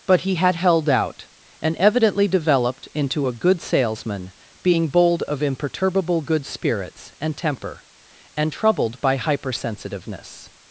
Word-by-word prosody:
But 185 -2 +5
he 190 0 -1
had 180 0 +3
held 165 -3 +3
out, 130 -3 0 0.3
and 160 +1 0
evidently 210 0 +4
developed 140 -9 +1
into 140 -1 -1
a 125 - -1
good 175 +8 +2
salesman, 105 -6 -2 0.3
being 165 -3 +3
bold 170 +2 +3
of 150 0 -4
imperturbable 170 +5 -1
good 155 -1 -1
spirits - - -5
and 155 0 -4
temper, 150 -6 -5 0.5
and 150 0 0
troubled 160 - 0
by 135 -1 +2
hypersensitiveness. 130 -4 -5
155 Hz, 135 wpm, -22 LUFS, 135-180 Hz, 0.5 s, But